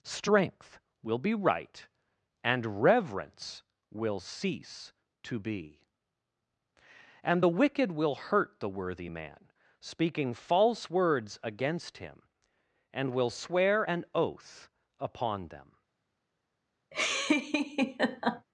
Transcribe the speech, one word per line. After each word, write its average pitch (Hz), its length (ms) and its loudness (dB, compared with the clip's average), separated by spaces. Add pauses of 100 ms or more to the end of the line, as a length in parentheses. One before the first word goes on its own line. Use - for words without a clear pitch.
Strength - 760 0 (240)
will 117 160 0
be 190 140 0
right 143 540 0 (560)
and 113 380 0
reverence 139 800 0 (300)
will 107 280 -4
cease - 720 -8 (280)
to 123 180 -8
be; 92 440 -8 (1400)
and 175 220 4
the 180 80 6
wicked 185 420 2
will 151 240 0
hurt - 460 0
the 107 80 -4
worthy 90 400 -6
man, 78 440 -12 (300)
speaking 151 540 -2
false 208 560 2
words 160 520 0
against 127 540 -4
him, 73 320 -16 (640)
and 131 220 -2
will 123 160 2
swear 185 600 2
an 175 160 -2 (100)
oath - 540 -2 (300)
upon 104 480 -4
them. 76 300 -18 (2750)